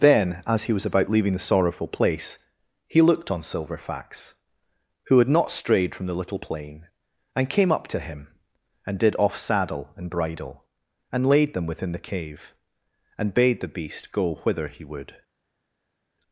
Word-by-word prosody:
Then 100 -12 +5
as 115 -1 +4
he 115 - 0
was 100 - +1
about 95 +1 +1
leaving 105 -3 +2
the 95 - +5
sorrowful 90 -2 +2
place, - - +1 0.5
he 165 - +5
looked 170 0 +3
on 90 -4 -4
Silverfax, - - -3 0.7
who 130 - +6
had 120 +1 +4
not 165 +4 +3
strayed 90 -1 +4
from 95 - -8
the 90 - -4
little 90 +2 -6
plain, 80 -4 -11 0.5
and 130 0 0
came 190 -2 +3
up - - 0
to - - -2
him 75 -3 -12 0.6
and 100 -1 -4
did 110 +1 +3
off 100 -1 +2
saddle 70 +1 +1
and 90 -2 -9
bridle, 80 -2 -6 0.5
and 125 +1 0
laid 145 +1 +4
them 90 -2 -4
within 85 +2 -6
the 85 - -9
cave, 80 -6 -9 0.6
and 105 -3 -4
bade 125 0 +3
the - - -6
beast 80 -4 -7
go 90 -6 -1
whither 75 -2 -3
he 75 +2 -17
would. 70 -1 -12
95 Hz, 170 wpm, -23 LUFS, 80-115 Hz, 0.7 s, who